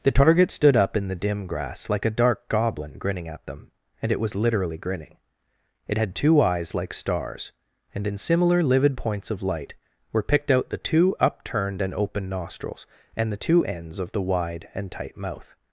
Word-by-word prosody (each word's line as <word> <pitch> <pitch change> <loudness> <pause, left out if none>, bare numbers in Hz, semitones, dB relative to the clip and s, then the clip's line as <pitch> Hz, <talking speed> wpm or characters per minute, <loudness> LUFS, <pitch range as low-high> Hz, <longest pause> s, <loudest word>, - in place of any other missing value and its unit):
The 135 - +5
target 165 +7 +6
stood 145 -3 +6
up 110 -2 +3
in 100 -2 -3
the 95 -2 -5
dim 105 -1 -2
grass 75 -6 -6
like 105 +1 -1
a 110 -1 0
dark 120 -2 +2
goblin 105 - -1
grinning 95 -4 -4
at 80 -2 -11
them, - - -12 0.3
and - - -1
it - - +1
was 110 -1 -2
literally 100 -6 0
grinning. 90 -2 -7 0.7
It 105 - -1
had 105 -4 -1
two 150 0 +6
eyes 85 - 0
like - - -3
stars, - - -4 0.4
and 100 +1 -4
in 100 0 -3
similar 175 - +3
livid 135 0 +4
points 105 -5 -4
of - - -4
light - - -4 0.4
were 110 -1 +2
picked 145 0 +2
out 130 -1 +3
the - - -4
two 175 +4 +3
upturned 100 -3 -1
and 95 -1 -1
open 105 -2 -3
nostrils 95 -3 -7 0.3
and 115 -1 0
the 105 - -6
two 170 +1 +4
ends 85 0 -7
of 90 -1 -5
the 105 - -1
wide 85 -3 -2
and 95 0 -6
tight - - -9
mouth. - - -9
105 Hz, 200 wpm, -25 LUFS, 95-130 Hz, 0.7 s, target